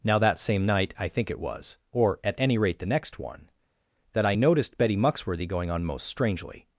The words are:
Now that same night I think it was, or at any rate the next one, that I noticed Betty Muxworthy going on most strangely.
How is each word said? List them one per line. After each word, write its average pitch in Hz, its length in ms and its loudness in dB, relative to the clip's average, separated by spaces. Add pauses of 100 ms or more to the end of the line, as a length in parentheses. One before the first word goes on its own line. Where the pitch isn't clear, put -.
Now 107 140 4
that 107 220 4
same 98 260 0
night 98 320 0
I 95 100 -4
think 110 220 -4
it 85 100 -6
was, - 380 -8 (140)
or 113 320 2
at 101 140 0
any 131 200 2
rate 101 220 2
the - 60 -8
next 131 340 -4
one, - 300 -14 (640)
that 107 120 2
I 101 100 2
noticed 139 440 2
Betty 107 200 2
Muxworthy 92 500 -2
going 87 220 -4
on 85 140 -2
most 71 220 -4
strangely. 92 600 -4 (140)